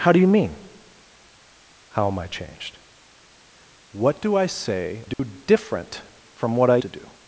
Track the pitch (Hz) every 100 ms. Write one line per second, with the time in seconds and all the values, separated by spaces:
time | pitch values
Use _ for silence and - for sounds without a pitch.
0 | 170 175 185 208 110 76 - - - -
1 | _ _ _ _ _ _ _ _ _ -
2 | 101 95 85 - 80 80 - - _ _
3 | _ _ _ _ _ _ - _ _ 101
4 | 123 - 214 202 185 - - 92 85 107
5 | 107 120 123 98 - 214 - 95 87 -
6 | - - - - 120 120 123 123 107 -
7 | - -